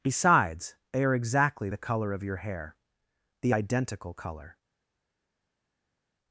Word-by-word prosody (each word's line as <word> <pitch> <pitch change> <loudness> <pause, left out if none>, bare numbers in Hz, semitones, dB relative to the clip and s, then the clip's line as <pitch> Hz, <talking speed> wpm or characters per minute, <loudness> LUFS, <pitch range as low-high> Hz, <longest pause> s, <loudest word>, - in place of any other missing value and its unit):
Besides, 135 - +3 0.2
they 130 +1 +1
are 135 -1 +3
exactly 125 -3 +1
the 100 +2 -6
color 110 -4 -3
of 100 0 -7
your 95 -1 -5
hair, 85 -5 -9 0.6
the 125 0 +2
identical 110 -4 -2
color." 80 -5 -13
105 Hz, 115 wpm, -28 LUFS, 95-130 Hz, 0.6 s, Besides